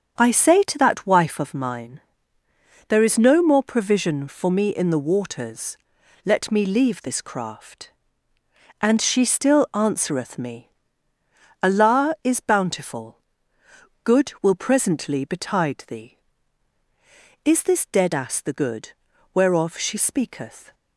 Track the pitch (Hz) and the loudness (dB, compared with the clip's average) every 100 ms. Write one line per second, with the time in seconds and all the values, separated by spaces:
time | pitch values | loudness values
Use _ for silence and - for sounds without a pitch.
0 | _ - 240 220 - 370 392 294 - - | _ 0 2 4 4 4 2 0 0 0
1 | - 185 160 - 143 143 127 120 117 131 | 2 2 2 -4 -8 -6 -6 -6 -12 -20
2 | _ _ _ _ _ _ _ _ _ 220 | _ _ _ _ _ _ _ _ _ 2
3 | 220 226 240 320 349 277 - 240 196 208 | 4 4 6 6 4 2 0 -6 0 0
4 | 175 143 139 - 180 185 208 - 180 160 | 0 -4 -8 -6 -2 0 -2 -2 0 0
5 | 143 196 185 - 117 113 - - _ _ | 0 -2 -4 -10 -12 -10 -12 -14 _ _
6 | _ _ 185 208 - 208 196 208 262 185 | _ _ -2 -2 0 -2 0 2 0 -2
7 | 127 - - 135 113 107 - - - _ | -8 -10 -10 -10 -10 -12 -20 -20 -20 _
8 | _ _ _ _ _ _ _ _ 214 220 | _ _ _ _ _ _ _ _ 0 0
9 | - - 247 - 269 294 262 208 214 175 | 0 0 0 0 2 2 2 -2 -2 -2
10 | - 139 120 - 123 117 _ _ _ _ | -4 -4 -6 -10 -10 -12 _ _ _ _
11 | _ _ _ _ _ _ 185 196 214 254 | _ _ _ _ _ _ 0 4 4 4
12 | 285 320 254 247 - 202 185 - - 120 | 0 -2 -4 -4 0 0 0 -6 -12 -14
13 | 113 _ _ _ _ _ _ - _ _ | -14 _ _ _ _ _ _ -20 _ _
14 | - 247 277 - 202 185 - 269 - 151 | 2 2 2 0 0 0 0 0 2 -2
15 | - 143 139 175 - 202 156 127 - 113 | -2 -4 -4 -8 -4 -2 -2 -4 -12 -16
16 | 113 _ _ _ _ _ _ _ _ _ | -16 _ _ _ _ _ _ _ _ _
17 | _ - _ _ 285 320 - 359 - 202 | _ -20 _ _ 0 0 2 -2 0 0
18 | 180 147 127 - - 139 135 110 - _ | 0 -2 -6 -8 -8 -4 -4 -4 -14 _
19 | _ _ _ 185 190 175 165 - - 208 | _ _ _ 0 2 2 -2 -4 -8 -4
20 | - - 226 - 113 - - _ _ | -4 -2 -6 -8 -16 -16 -20 _ _